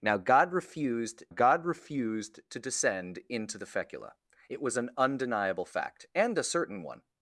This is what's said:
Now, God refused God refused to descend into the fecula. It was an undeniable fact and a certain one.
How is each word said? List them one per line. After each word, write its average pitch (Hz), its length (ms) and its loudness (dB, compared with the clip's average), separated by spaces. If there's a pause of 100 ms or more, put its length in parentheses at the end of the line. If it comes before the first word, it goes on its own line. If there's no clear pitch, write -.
Now, 104 160 4
God 131 340 6
refused 123 760 -4
God 135 360 4
refused 127 880 -4
to 123 100 -10
descend 95 680 -2
into 110 300 -6
the 92 80 -10
fecula. - 480 -6 (340)
It 120 140 -8
was 127 160 0
an 123 180 -2
undeniable 117 720 0
fact - 480 -6
and 208 240 2
a 131 60 0
certain 104 380 -4
one. 65 200 -12 (200)